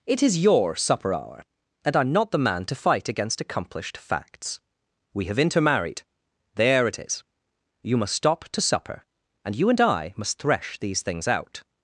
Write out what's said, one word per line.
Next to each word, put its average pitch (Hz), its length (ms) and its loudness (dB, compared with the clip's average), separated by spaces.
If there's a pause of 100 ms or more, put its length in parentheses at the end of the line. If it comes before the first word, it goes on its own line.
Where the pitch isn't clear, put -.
It 262 180 2
is 180 200 4
your 120 320 4
supper - 380 0
hour, 60 300 -8 (420)
and 147 100 0
I'm 135 160 2
not 208 200 2
the 170 60 0
man 95 280 0
to 139 100 -6
fight 135 320 0
against 110 340 -4
accomplished - 560 -8
facts. - 600 -8 (540)
We 101 120 -4
have 104 140 -2
intermarried. 147 640 0 (540)
There 127 320 4
it - 120 -4
is. - 240 -10 (580)
You 120 160 0
must 104 180 -2
stop - 360 0
to - 120 -4
supper - 420 -4 (400)
and 104 120 -4
you 185 140 2
and 247 100 2
I 98 360 0
must - 220 -6
thresh - 400 -2
these 98 240 -4
things 85 260 -4
out. - 360 -4 (200)